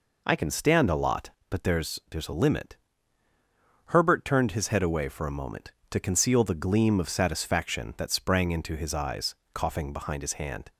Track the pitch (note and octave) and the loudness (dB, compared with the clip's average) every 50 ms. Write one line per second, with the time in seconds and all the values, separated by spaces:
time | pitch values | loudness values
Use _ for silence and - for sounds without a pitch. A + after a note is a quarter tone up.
0 | _ _ _ _ _ - E2 - - D2+ - - - C#3+ D#3+ E3+ C#3+ F#2 D#2+ C#2+ | _ _ _ _ _ 0 0 0 0 -4 -4 0 2 4 6 6 4 4 2 2
1 | C#2 C2 A1+ - - - _ _ _ _ - F2+ - F#2+ E2+ E2 D2+ - - - | 2 0 0 -2 -6 -12 _ _ _ _ -6 -2 0 0 0 0 0 -4 -8 -10
2 | _ _ - D#2+ D2+ - C#2+ D#2+ A#2+ D3+ G#2+ - - - - _ _ _ _ _ | _ _ -8 -8 -6 -6 -2 0 2 2 2 0 -4 -10 -18 _ _ _ _ _
3 | _ _ _ _ _ _ _ _ _ _ _ _ _ _ _ _ _ - - E3+ | _ _ _ _ _ _ _ _ _ _ _ _ _ _ _ _ _ 2 4 4
4 | E3+ E3+ E3 - _ - C#3 C3 B2+ G#2+ F2+ G#2+ F#2+ - A2+ G2 F2+ E2+ E2 D#2 | 6 6 2 2 _ 2 2 4 4 2 0 -2 -2 0 0 2 2 2 0 0
5 | C#2+ C#2 - - D#2+ D2 C#2+ C#2+ C#2 B1 G1+ - _ - _ _ _ _ - G2 | -2 -4 -6 -6 -6 -4 -4 -6 -6 -8 -10 -12 _ -18 _ _ _ _ -6 -4
6 | - G2+ F2+ - - B2 B2 B2 A2+ F#2 F#2 D#2 D#2+ F#2 G2 A2 A2+ A2 G#2+ F#2+ | -2 0 0 2 2 4 4 4 4 2 0 -2 0 2 4 4 4 4 4 2
7 | E2 - - - F#2 F2 D#2+ - - - F#2+ E2+ D#2+ - - - A1+ A1 - - | 0 -2 0 0 0 0 0 -4 -2 0 0 -2 0 -4 -8 -8 -8 -10 -8 -8
8 | - - - - _ - F#2 F#2 F2+ F2 E2+ D#2+ D#2 - D#2+ D2 E2 D2 D#2 D2+ | -6 -4 -4 -4 _ 2 2 2 2 2 0 -2 -4 -6 -6 -6 -6 -6 -4 -4
9 | C#2+ C2+ A1+ - - - - _ _ _ _ - - D#3 - - D2+ C#2 D2 D2 | -4 -4 -6 -6 -6 -8 -8 _ _ _ _ -4 -4 -2 -2 -4 -6 -4 -8 -8
10 | - - D2+ C#2+ C#2+ C#2+ - - D2+ C#2+ B1 - - - _ | -6 -6 -6 -4 -4 -8 -6 -6 -8 -8 -8 -10 -14 -16 _